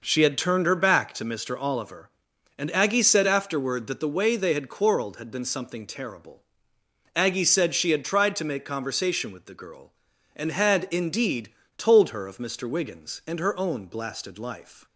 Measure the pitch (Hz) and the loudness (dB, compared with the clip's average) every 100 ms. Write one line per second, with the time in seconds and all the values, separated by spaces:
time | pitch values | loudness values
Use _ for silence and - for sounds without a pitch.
0 | - 156 151 135 180 185 170 180 190 165 | 0 4 4 4 0 2 2 4 4 4
1 | 113 - 113 113 - 131 139 131 104 87 | 2 -6 -6 -6 -6 -4 -2 -2 -6 -12
2 | 80 _ _ _ _ - 151 175 202 240 | -18 _ _ _ _ -10 -2 2 2 4
3 | 196 208 196 196 - 156 131 123 110 131 | 6 6 6 2 2 -2 0 -2 -4 -4
4 | 151 156 214 233 185 147 131 - 214 175 | -2 0 0 2 0 0 -4 0 2 2
5 | 107 - 117 127 123 143 123 117 104 - | -2 -8 -10 -8 -6 -6 -6 -10 -12 -10
6 | 123 92 80 69 _ _ _ _ _ _ | -10 -10 -18 -20 _ _ _ _ _ _
7 | _ 165 190 185 175 - 170 135 175 151 | _ 0 2 2 2 4 2 2 0 0
8 | 135 196 202 - 156 139 - 139 131 - | 2 2 2 0 -4 -6 -6 -6 -4 -2
9 | 185 - 110 92 - 90 87 69 69 _ | -2 -2 -6 -10 -16 -16 -16 -16 -20 _
10 | _ _ _ - 156 151 208 196 185 175 | _ _ _ -8 -6 0 2 2 0 -2
11 | 170 196 226 123 110 _ _ - - 226 | -2 0 0 -2 -6 _ _ -4 6 8
12 | 175 107 95 95 120 - 120 156 131 85 | 8 0 -10 -8 -8 -6 -4 -4 -4 -8
13 | 78 - - 170 190 131 156 127 92 110 | -14 -14 -8 -4 -2 -2 -2 -4 -6 -8
14 | 113 92 101 92 120 104 - - _ | -8 -8 -14 -10 -10 -10 -14 -20 _